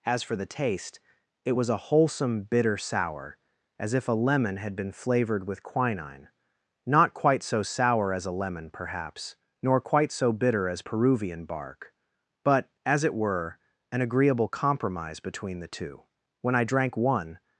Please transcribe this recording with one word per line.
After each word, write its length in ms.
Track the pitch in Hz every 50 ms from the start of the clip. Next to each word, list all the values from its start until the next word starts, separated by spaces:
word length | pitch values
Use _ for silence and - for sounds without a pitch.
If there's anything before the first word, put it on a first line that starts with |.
| _
As 180 | 120 123 120 -
for 120 | - 117
the 100 | 95 98
taste, 540 | - - - 147 123 98 87 - - - - _ _ _ _ _ _ _ _ _
it 80 | 131
was 180 | 123 123 120 113
a 200 | 113 98 - -
wholesome 540 | 151 156 165 147 - - 143 123 117 107 98
bitter 340 | 104 120 120 113 113 104
sour, 600 | 98 - - 113 101 90 85 76 71 67 76 - _ _ _ _ _ _ _ _ -
as 140 | 104 107 120
if 140 | 131 -
a 60 | - 117
lemon 440 | 110 117 135 143 139 120 101 95
had 180 | 92 104 107 95
been 160 | 101 98 98 95
flavored 520 | - - 123 123 123 120 110 110 101 98
with 180 | 101 95 - -
quinine; 680 | - - 127 127 120 107 90 76 71 69 67 69 - _ _ _ _ _ _ _ _ _ _ _
not 280 | 123 143 156 170 - _
quite 300 | - - 147 135 123 -
so 200 | - 127 110 101
sour 500 | - - - 123 123 120 110 101 95 95
as 120 | 92 92
a 60 | 95
lemon, 380 | 90 92 98 95 90 82 80 95
perhaps, 640 | - - 90 87 95 90 82 76 _ - - - - _ _ _ _ _
nor 200 | - 131 131 127
quite 320 | - - - 147 151 139 -
so 180 | - 131 120
bitter 380 | 113 101 123 127 113 104 92 90
as 120 | 87 85
Peruvian 680 | - - - 110 120 131 131 113 104 90 85 82 82
bark, 480 | 80 82 76 71 65 67 _ - - _ _ _ _ _ _ _ _ _ _ _
but, 260 | 143 139 131 - _ _ _ _
as 200 | 131 143 147 151
it 100 | 151 87
were, 440 | 110 107 101 95 87 82 82 - _ _ _ _ _ _ _
an 120 | - 123
agreeable 460 | 127 117 117 131 139 143 131 117 113 101
compromise 720 | - - - 143 143 139 - 101 92 85 82 78 78 -
between 420 | - 95 - - - 98 92 87
the 80 | 85 82
two. 340 | - - 90 71 69 - _ _ _ _ _ _ _ _
When 160 | - 127 127
I 100 | 123 120
drank 340 | 110 131 135 131 127 - 110
one 400 | 117 131 131 104 82 82 78 - _ _ _